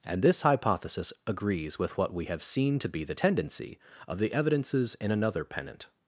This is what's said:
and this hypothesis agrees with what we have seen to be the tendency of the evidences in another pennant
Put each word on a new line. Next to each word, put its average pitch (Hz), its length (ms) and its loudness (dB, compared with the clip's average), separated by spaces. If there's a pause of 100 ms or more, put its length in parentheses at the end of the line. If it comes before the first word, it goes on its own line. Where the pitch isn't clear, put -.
and 90 200 0
this 170 180 4
hypothesis 95 720 2 (140)
agrees 92 500 -2
with 87 200 -2
what - 160 0
we 87 120 -2
have 85 180 -4
seen 139 360 2
to - 100 -2
be 160 140 -4
the 151 120 -4
tendency - 680 0 (280)
of 90 120 -6
the 107 140 0
evidences 139 640 2
in 104 160 -2
another 107 320 2
pennant - 460 -10 (200)